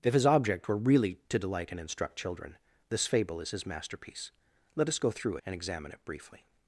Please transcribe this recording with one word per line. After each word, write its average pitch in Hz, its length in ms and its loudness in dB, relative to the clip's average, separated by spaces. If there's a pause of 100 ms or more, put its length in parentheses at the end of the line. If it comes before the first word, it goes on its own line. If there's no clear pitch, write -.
If 123 120 4
his 131 100 6
object 123 420 4
were 104 100 2
really 113 420 4 (100)
to - 80 0
delight 92 320 -2
and 87 100 -8
instruct 82 360 -6
children, - 420 -8 (320)
this - 160 0
fable 101 340 0
is 85 120 -8
his 98 160 -6
masterpiece. - 640 -10 (440)
Let 151 140 0
us 117 80 -2
go 120 140 2
through 98 340 -4
and 95 80 -6
examine 82 380 -8
it - 140 -18
briefly. - 400 -12 (220)